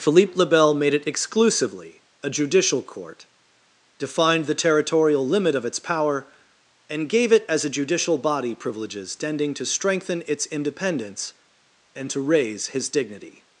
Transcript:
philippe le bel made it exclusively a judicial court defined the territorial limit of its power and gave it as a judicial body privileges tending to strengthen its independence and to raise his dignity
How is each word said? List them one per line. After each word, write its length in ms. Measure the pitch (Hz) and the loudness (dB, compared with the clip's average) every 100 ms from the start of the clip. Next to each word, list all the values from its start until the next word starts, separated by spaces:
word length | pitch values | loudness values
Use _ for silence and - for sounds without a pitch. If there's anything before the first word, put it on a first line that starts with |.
philippe 340 | - 160 196 | 6 6 6
le 120 | 180 170 | 2 4
bel 260 | 160 156 | 6 6
made 220 | 147 147 | 4 2
it 100 | 147 | 2
exclusively 960 | 147 127 - 220 226 - 113 95 82 - _ _ | -2 -6 -4 4 4 4 -2 -4 -18 -20 _ _
a 60 | 143 | -6
judicial 500 | 135 143 185 - 135 | -2 2 2 2 -2
court 460 | - 104 85 - - _ _ _ _ _ _ _ | -6 -14 -14 -16 -20 _ _ _ _ _ _ _
defined 480 | 135 - 160 165 147 | -6 0 2 2 0
the 80 | |
territorial 720 | 151 170 151 151 160 156 143 131 | 0 2 2 2 2 4 2 2
limit 260 | 202 180 | 2 2
of 100 | 139 | 0
its 140 | 117 - | -4 -8
power 480 | - 165 151 139 135 _ _ _ _ _ _ | -4 -2 0 -2 -8 _ _ _ _ _ _
and 180 | 151 151 | -6 0
gave 240 | 226 240 | 2 4
it 140 | 220 214 | 4 4
as 160 | 156 | -2
a 60 | 147 | -2
judicial 480 | 135 139 170 - 151 | -4 -2 -2 0 0
body 380 | 151 143 123 | 0 -2 -2
privileges 600 | 110 127 110 107 101 95 | -4 -8 -6 -8 -10 -12
tending 380 | - 151 151 147 | -8 -6 -2 -2
to 100 | 135 | -4
strengthen 600 | 127 - 196 190 - 175 | -4 -2 0 -2 -2 -6
its 220 | 160 147 - | -4 -4 -4
independence 880 | 151 147 - 190 151 104 98 - _ _ _ _ _ _ | -4 -4 -4 -4 -4 -6 -10 -12 _ _ _ _ _ _
and 140 | 135 135 | -12 -8
to 100 | 139 | -4
raise 500 | 139 160 117 104 - | 2 2 2 -6 -6
his 200 | 135 123 | -6 -2
dignity 540 | 147 113 101 85 - _ _ | -2 -4 -10 -18 -20 _ _